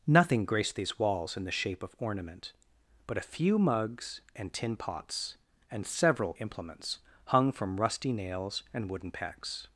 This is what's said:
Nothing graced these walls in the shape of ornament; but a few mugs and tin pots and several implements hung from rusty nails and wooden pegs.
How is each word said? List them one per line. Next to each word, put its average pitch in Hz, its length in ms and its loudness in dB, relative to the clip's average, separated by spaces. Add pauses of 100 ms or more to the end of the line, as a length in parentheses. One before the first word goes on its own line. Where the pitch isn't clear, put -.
Nothing 147 380 8
graced 107 300 0
these 95 220 -4
walls 98 400 0
in 98 60 -4
the 92 80 -4
shape 95 320 -4
of 95 160 -12
ornament; 92 540 -6 (520)
but 110 140 -4
a - 100 -8
few 202 300 2
mugs 120 640 0 (140)
and 98 160 -6
tin 113 240 -2
pots - 640 -8 (320)
and 104 160 -6
several 120 560 2
implements - 580 -8 (280)
hung 131 260 4
from 98 260 -2
rusty 113 320 0
nails 95 600 -4
and 107 180 -4
wooden 92 220 -6
pegs. - 520 -10 (100)